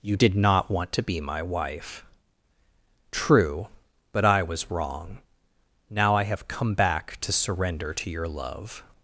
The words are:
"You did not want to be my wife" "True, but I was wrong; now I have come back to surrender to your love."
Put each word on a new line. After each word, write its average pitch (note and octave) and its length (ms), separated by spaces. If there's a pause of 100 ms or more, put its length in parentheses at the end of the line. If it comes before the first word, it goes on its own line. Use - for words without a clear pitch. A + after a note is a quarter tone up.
"You G#2 160
did G2+ 180
not G2 360
want F2+ 220
to - 100
be E2+ 180
my D2 200
wife" D#2+ 640 (1040)
"True, E2+ 560 (440)
but G#2 140
I G2+ 180
was E2 280
wrong; E2 480 (680)
now G#2 260
I G2+ 80
have G2+ 240
come A2+ 260
back F2+ 480
to - 100
surrender F2 640
to - 180
your E2 180
love." D2+ 560 (200)